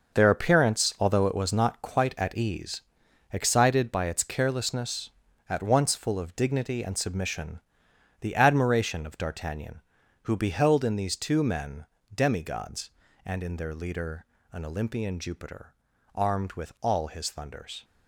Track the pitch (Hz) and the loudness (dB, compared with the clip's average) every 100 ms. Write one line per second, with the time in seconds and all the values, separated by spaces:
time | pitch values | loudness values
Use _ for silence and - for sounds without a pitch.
0 | _ - 107 98 - 170 127 107 - - | _ 6 8 6 4 6 6 2 -2 2
1 | 101 101 98 - 95 104 117 - - - | 2 4 2 0 0 2 2 0 -4 0
2 | 131 - 95 - 113 87 - - _ _ | 0 -2 -4 -2 -4 -4 -8 -12 _ _
3 | _ _ _ 98 - 123 127 131 120 92 | _ _ _ -4 2 4 6 4 0 -2
4 | 90 85 - - 135 127 - 123 120 - | -2 -2 -4 -2 -2 0 -4 -4 -6 -8
5 | - _ _ _ _ 95 98 135 143 - | -10 _ _ _ _ -4 4 4 4 0
6 | - 98 85 - 131 135 123 123 98 95 | -2 -2 -4 -2 0 0 -2 -4 -4 -4
7 | 101 92 92 - 78 82 _ _ _ _ | -4 -4 -4 -6 -8 -12 _ _ _ _
8 | _ _ 107 - 135 143 123 117 110 82 | _ _ -4 6 6 6 4 4 2 -6
9 | 78 - 80 - 82 76 - - _ _ | -8 -6 -6 -4 -6 -6 -10 -16 _ _
10 | _ _ - 107 104 82 151 151 123 104 | _ _ -4 0 0 2 4 4 2 -2
11 | 95 - - 151 143 80 71 71 76 _ | -4 -6 0 0 2 -2 -6 -12 -16 _
12 | _ 104 139 98 78 60 50 - - _ | _ 0 0 0 -4 -8 -8 -12 -14 _
13 | _ _ - 92 87 85 80 78 87 87 | _ _ -8 -6 -4 -6 -6 -6 -6 -4
14 | 82 80 - _ _ 87 78 85 113 117 | -6 -8 -14 _ _ -10 -6 -4 -2 -2
15 | 107 90 87 85 - - - _ _ _ | -4 -4 -6 -8 -10 -14 -18 _ _ _
16 | _ - 101 98 95 90 80 - 117 95 | _ -2 0 0 -2 -6 -10 -4 0 0
17 | 78 85 73 - 73 - - - _ _ | -2 -8 -10 -8 -12 -14 -14 -16 _ _